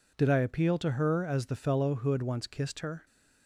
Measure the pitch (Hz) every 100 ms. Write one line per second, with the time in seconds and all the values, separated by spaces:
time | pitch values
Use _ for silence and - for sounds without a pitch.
0 | _ - 139 139 127 - 165 175 165 123
1 | 151 165 180 139 120 131 - 135 139 135
2 | 131 135 123 120 - - 139 - 156 160
3 | _ _ _ _